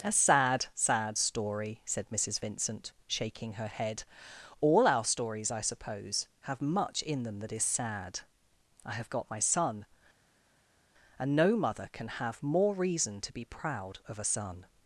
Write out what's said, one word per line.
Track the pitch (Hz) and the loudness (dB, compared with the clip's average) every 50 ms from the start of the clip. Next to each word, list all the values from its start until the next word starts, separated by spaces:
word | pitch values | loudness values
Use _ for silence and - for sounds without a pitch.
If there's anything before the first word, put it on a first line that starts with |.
| - | -2
"A | 156 | 2
sad, | - - - - 156 139 131 127 127 127 - - _ | 2 4 6 8 8 6 6 4 2 0 -2 -6 _
sad | - - - 127 110 110 107 107 | -2 2 2 2 0 0 -2 -2
story," | - - - - 117 104 104 104 104 107 107 110 - _ | -2 -2 0 0 -2 -2 -2 -2 -2 -4 -6 -6 -8 _
said | - - - 101 - | -6 -6 -6 -4 -4
Missus | - 107 - 110 104 - | -2 -2 -2 -2 -2 -4
Vincent, | - 110 101 - - - 110 107 - - _ _ _ | -4 -6 -4 -4 -4 -4 -4 -8 -10 -14 _ _ _
shaking | - - - 113 113 - - 120 113 110 | -6 -4 -4 -4 -6 -6 -8 -10 -10 -6
her | - 220 | -6 -8
head. | 214 - - 226 - 110 - - _ - - - - - - - - - - | -6 -4 -4 -4 -4 -4 -6 -12 _ -20 -20 -20 -18 -18 -18 -20 -20 -4 2
"All | - 151 156 208 247 | 4 8 8 8 8
our | 160 139 117 113 | 8 6 4 2
stories | - - - 120 113 110 110 107 - | 0 -2 0 -2 -2 -2 -4 -2 -2
I | 120 110 | -4 -2
suppose | - - 117 _ - - 107 101 104 101 101 - - _ _ _ - | -2 -4 -6 _ -8 -8 -8 -8 -6 -4 -4 -4 -4 _ _ _ -6
have | - 135 - | -6 -4 -2
much | 139 143 170 190 135 - - - - | 0 0 2 2 0 0 -2 -6 -2
in | 156 147 131 120 | -2 -2 -2 -2
them | 113 104 101 | -4 -4 -6
that | 110 107 | -6 -6
is | 113 110 - | -4 -2 0
sad. | - - - 123 113 107 101 92 87 - - - _ _ _ _ _ _ _ _ _ _ - - | 0 0 0 -2 -2 -4 -6 -8 -8 -10 -10 -12 _ _ _ _ _ _ _ _ _ _ -18 -10
I | - 107 | -8 -6
have | 113 117 - | -6 -6 -4
got | - 120 - _ | -4 -4 -4 _
my | 113 110 | -4 -2
son, | - - - 175 170 135 110 104 101 _ - _ _ - _ _ _ _ _ _ _ _ _ _ _ _ _ _ _ _ _ - _ _ - - | 0 2 2 2 2 2 0 -4 -10 _ -20 _ _ -20 _ _ _ _ _ _ _ _ _ _ _ _ _ _ _ _ _ -20 _ _ -10 -4
and | 131 139 143 | 0 2 4
no | 151 160 190 233 | 6 6 6 6
mother | 226 160 113 104 - 98 - | 4 2 0 0 -4 -8 -10
can | - - 117 110 - - | -8 -8 -8 -8 -4 -4
have | 127 117 113 - | -4 -4 -4 -4
more | - 143 151 180 196 208 202 | -2 2 4 4 4 4 4
reason | 185 180 185 175 160 - 110 101 101 | 2 0 0 2 0 -2 -2 -4 -8
to | - - | -10 -10
be | - 120 117 | -8 -10 -10
proud | _ - - - 160 139 107 95 95 95 - _ - | _ -12 -6 -4 -4 -4 -4 -6 -8 -12 -14 _ -12
of | 110 107 | -10 -4
a | 101 | -2
son." | - - 110 104 95 87 90 92 - _ _ _ | -2 -2 -2 -2 -6 -8 -10 -14 -20 _ _ _